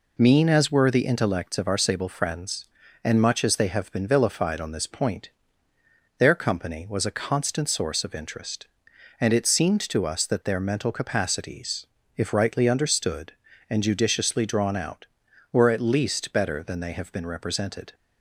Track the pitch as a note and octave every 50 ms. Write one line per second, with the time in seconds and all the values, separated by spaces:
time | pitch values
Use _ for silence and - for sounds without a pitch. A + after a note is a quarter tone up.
0 | _ _ _ - A#2 B2 C3+ D3 D#3+ E3 D#3 D3+ C#3+ - D3 C#3 C3+ C3 B2+ B2+
1 | B2 C3+ B2 - A#2+ G2+ F#2+ F2+ E2+ _ - - F#2 G2 F#2+ G2+ - - F#2+ F2+
2 | F#2 F#2 - - F2 E2+ E2+ F2 F2+ - - - - _ _ _ _ - _ _
3 | - A#2 A2+ A2+ A2 A#2 A#2 - - A2+ - - A2 F#2 E2 G#2+ F2+ - - G2
4 | G2 G2+ C#3 C#3+ B2 G2+ - - F#2+ E2 D#2+ D#2+ E2 D#2 D#2 D#2 - - - -
5 | C#3+ B2 F#2+ - - - _ _ _ _ _ _ _ _ _ _ _ _ _ _
6 | _ _ _ _ B2 C#3 E3 - - - F#2+ E2+ - F2 D#2+ D#2+ F2 G2+ G#2+ G2
7 | - G#2+ _ - - - C#3+ C#3+ C#3+ - - - D3+ - - - - D#2 - -
8 | - - - D#2+ D2+ - - D2+ D#2 - - - - _ _ _ _ _ _ -
9 | - - _ _ B2+ A2+ A2+ A#2 - - - - D#3+ F3+ G#3 G#3 - - - A2+
10 | F2+ D#2 D#2+ - - - A2 F#2+ _ G#2 G2 F2+ F#2+ G2 G2+ G#2 - A#2+ - -
11 | B2+ - - A2+ F#2+ F2+ - - - - - - - - - - - _ _ _
12 | _ _ _ - A2 - - G#2 A2 A2+ - B2 B2 A#2+ B2 B2+ D3+ D3+ - -
13 | - F#2 D#2 D2+ D2+ - _ _ _ _ - _ _ _ A2+ A2 G2 G#2+ G#2 F#2+
14 | A2+ G#2+ - - A2 - - B2 A2+ G#2 - G#2 G2+ G2 G2 G2 D#2+ D#2 - _
15 | - _ _ _ _ _ _ - _ _ - B2 A#2+ A#2+ A#2 G#2+ A#2+ A#2 B2 D3+
16 | C3+ G2 - - - - - G#2+ G2 F2 D2+ D2 D#2 - F#2 F2 F2 F2 E2+ F2+
17 | F2 - - G2+ E2+ E2+ E2+ E2 - F2 F2 - G2 F#2 - - - - _ _
18 | _ _ _ _